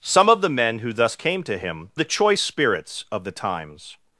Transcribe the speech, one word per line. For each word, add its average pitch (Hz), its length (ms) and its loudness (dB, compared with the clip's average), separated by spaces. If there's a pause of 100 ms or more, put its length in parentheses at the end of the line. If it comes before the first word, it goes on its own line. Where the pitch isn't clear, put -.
Some 196 260 4
of 226 120 6
the 190 80 0
men 117 300 0
who 117 140 -6
thus 113 220 2
came 180 280 -4
to 104 160 -4
him 85 360 -8
the 156 80 -2
choice 208 360 0
spirits - 720 -2
of 98 140 -8
the 95 60 -6
times. 82 680 -10 (220)